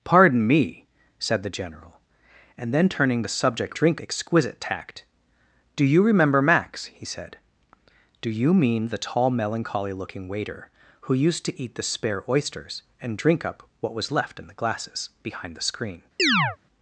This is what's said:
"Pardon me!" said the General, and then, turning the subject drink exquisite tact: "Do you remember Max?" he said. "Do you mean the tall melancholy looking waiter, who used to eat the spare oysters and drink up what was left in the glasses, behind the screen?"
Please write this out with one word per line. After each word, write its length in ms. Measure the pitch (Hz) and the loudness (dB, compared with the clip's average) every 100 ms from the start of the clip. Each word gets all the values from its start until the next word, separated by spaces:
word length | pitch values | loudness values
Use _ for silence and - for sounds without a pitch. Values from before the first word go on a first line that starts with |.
"Pardon 440 | - 175 185 123 110 | 6 8 8 6 4
me!" 400 | 156 98 - _ _ _ _ | 4 2 -4 _ _ _ _
said 240 | - 107 | -2 -2
the 60 | 98 | -2
General, 520 | - 90 78 82 _ _ _ _ - _ - | -8 -10 -12 -20 _ _ _ _ -20 _ -10
and 160 | 123 | -2
then, 160 | 143 180 | 2 2
turning 320 | - 135 120 | 2 0 0
the 80 | 104 | -4
subject 480 | - 131 117 95 | 0 0 0 -8
drink 260 | - 160 160 | 2 2 2
exquisite 600 | - - - 170 123 - | -8 -10 2 2 2 -8
tact: 420 | - 90 - - _ _ _ _ _ _ _ - | -8 -8 -8 -20 _ _ _ _ _ _ _ 0
"Do 80 | |
you 180 | 139 160 | 4 6
remember 400 | 214 202 151 139 | 6 4 4 4
Max?" 440 | 143 160 90 - - | 4 2 0 -14 -16
he 180 | _ | _
said. 340 | 113 - 87 - _ _ _ _ _ _ _ _ | -12 -12 -12 -18 _ _ _ _ _ _ _ _
"Do 80 | 117 | -6
you 240 | 110 135 | 0 4
mean 340 | 190 127 113 113 | 6 4 2 -2
the 100 | 110 | -6
tall 320 | - 123 127 | -4 0 2
melancholy 600 | 123 107 113 110 104 101 | 0 -2 -4 -4 -4 -4
looking 380 | 95 90 101 92 | -6 -10 -10 -8
waiter, 400 | 101 101 - - _ - _ | -6 -6 -10 -18 _ -20 _
who 120 | - | -2
used 300 | 131 156 170 - | 2 2 0 -6
to 160 | - | -6
eat 120 | 120 | -10
the 80 | - | -8
spare 420 | - - 110 98 - | -8 -4 -4 -4 -2
oysters 540 | 139 - - 73 - _ _ | -4 -4 -12 -14 -16 _ _
and 160 | 123 107 | -10 0
drink 260 | 151 165 | 0 0
up 240 | 95 - - _ | -2 -10 -20 _
what 140 | 113 | -6
was 180 | 113 101 | -6 -4
left 260 | 147 - - | -4 -4 -12
in 80 | 85 | -20
the 80 | |
glasses, 560 | - 113 107 - - - _ | -6 -4 -4 -10 -12 -12 _
behind 320 | 113 - 90 78 | -12 -10 -12 -8
the 100 | - | -8
screen?" 380 | - 110 82 _ - 1077 - 831 679 _ _ | -6 -10 -10 _ -6 0 2 0 -4 _ _